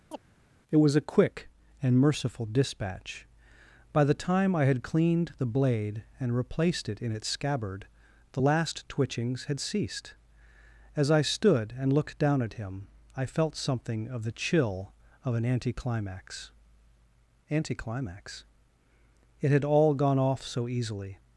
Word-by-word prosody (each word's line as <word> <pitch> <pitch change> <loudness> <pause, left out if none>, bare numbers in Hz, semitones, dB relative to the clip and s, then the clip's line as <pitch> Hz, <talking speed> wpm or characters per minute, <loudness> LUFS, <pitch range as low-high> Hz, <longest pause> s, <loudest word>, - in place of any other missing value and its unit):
It 155 - +5
was 150 -1 +7
a 150 - +6
quick - - +2 0.3
and 125 -1 +5
merciful 130 -5 +2
dispatch. 110 -7 -3 0.7
By 150 -1 +6
the 150 +1 +3
time 190 0 +2
I 145 -4 +3
had 135 -3 +3
cleaned 165 0 +1
the 135 - -1
blade 110 -4 0 0.2
and 120 -2 -2
replaced 160 +3 -1
it 105 +2 -8
in 120 -2 -3
its 110 0 -6
scabbard, 110 -10 -3 0.5
the - - -3
last 150 +4 +2
twitchings 130 -1 -3
had 145 -1 -4
ceased. 205 +6 -4 0.8
As 145 0 +2
I 155 -1 +7
stood 135 - +3
and 135 0 +1
looked 150 +1 0
down 145 -4 +3
at 110 -4 -5
him, 95 -3 -11 0.3
I 135 - -2
felt 160 +3 -1
something 115 -4 -3
of 125 -3 -7
the 115 - -4
chill 105 - 0 0.3
of 125 -3 -1
an 115 0 -1
anticlimax 115 -5 -4 1.0
anticlimax. 125 - -5 0.9
It 145 - +1
had 145 -1 +5
all 150 +1 +5
gone 140 -1 +3
off 135 -1 +2
so 120 -1 -4
easily. 105 -6 -6
130 Hz, 145 wpm, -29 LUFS, 115-150 Hz, 1.0 s, was